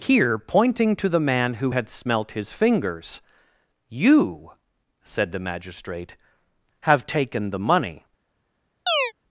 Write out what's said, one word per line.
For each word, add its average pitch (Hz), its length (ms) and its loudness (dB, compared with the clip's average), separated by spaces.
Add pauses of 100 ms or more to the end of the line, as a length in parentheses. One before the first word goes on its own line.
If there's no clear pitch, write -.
Here, 131 360 2
pointing 220 600 2
to 190 120 -2
the 170 100 2
man 127 360 0
who 123 180 -2
had 120 180 -2
smelt 113 420 -2
his 107 220 -6
fingers, 113 680 -2 (680)
"You," 120 640 2 (500)
said 101 280 -2
the 95 80 -6
magistrate, 87 760 -10 (640)
"have 147 240 2
taken 120 440 -2
the 95 100 -4
money." 110 480 -2 (1200)